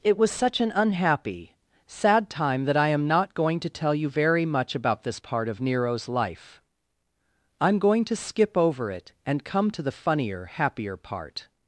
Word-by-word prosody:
It 210 -1 +4
was 220 -1 +4
such 250 0 +1
an 230 -2 +1
unhappy, 165 - 0 0.3
sad 215 0 +3
time 140 -5 -1
that 145 +1 +1
I 150 0 +5
am 145 -1 +1
not 180 +5 +2
going 160 +1 +1
to 170 - -5
tell 150 -2 -1
you 150 0 -1
very 165 +3 +2
much 130 -5 -1
about - - -1
this - - -6
part 115 0 -4
of 110 - -7
Nero's 120 -3 -1
life. 120 -8 -5 1.0
I'm 195 +4 +4
going 210 +3 +4
to 230 +1 -2
skip 215 0 0
over 160 - +2
it 90 -3 -11
and 140 +1 -2
come 195 +2 0
to 175 - -8
the 135 -4 -3
funnier, 120 - -2
happier 110 - -3
part. 90 - -11
150 Hz, 185 wpm, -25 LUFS, 125-195 Hz, 1.0 s, I